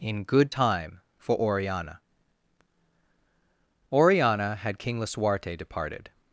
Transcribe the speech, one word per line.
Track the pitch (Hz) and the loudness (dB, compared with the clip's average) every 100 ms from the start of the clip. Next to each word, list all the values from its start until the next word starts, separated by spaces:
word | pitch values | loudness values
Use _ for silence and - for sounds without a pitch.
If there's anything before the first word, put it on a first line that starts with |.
In | 110 104 | -6 -6
good | 98 127 143 | 2 2 2
time | - 123 90 80 92 _ _ | 2 0 0 -6 -16 _ _
for | - 117 | -2 0
Oriana | 110 98 98 92 78 80 _ _ _ _ _ _ _ _ _ _ _ _ _ _ _ _ _ _ _ | 2 0 -2 -4 -8 -14 _ _ _ _ _ _ _ _ _ _ _ _ _ _ _ _ _ _ _
Oriana | 135 170 190 123 107 101 | 4 6 6 4 2 -2
had | 104 110 101 | -2 -6 -6
King | - 117 | -6 -4
Lisuarte | 113 - 107 98 90 85 | -6 -2 0 0 -4 -10
departed. | 90 - 78 - - _ _ | -8 -6 -6 -8 -16 _ _